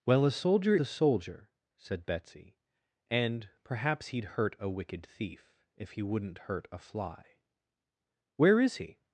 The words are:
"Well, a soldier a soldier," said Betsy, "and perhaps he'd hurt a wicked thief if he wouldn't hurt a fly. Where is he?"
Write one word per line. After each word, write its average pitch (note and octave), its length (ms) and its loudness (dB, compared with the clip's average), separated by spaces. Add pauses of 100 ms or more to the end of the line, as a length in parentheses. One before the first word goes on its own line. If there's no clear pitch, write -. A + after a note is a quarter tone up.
"Well, C3+ 220 4
a C#3+ 60 4
soldier G3 480 2
a C#3+ 60 2
soldier," A2+ 640 0 (240)
said - 320 -8
Betsy, - 500 -8 (540)
"and A#2 360 -2 (180)
perhaps C3+ 440 -4
he'd A#2 300 -6
hurt G#2+ 220 0
a G2+ 80 -4
wicked F#2 360 -8
thief - 600 -12 (100)
if - 180 -12
he A2 100 -6
wouldn't G2+ 440 -4
hurt F#2 240 -6
a F#2 80 -12
fly. - 600 -10 (1000)
Where G3+ 240 6
is C4 160 2
he?" - 220 -12 (140)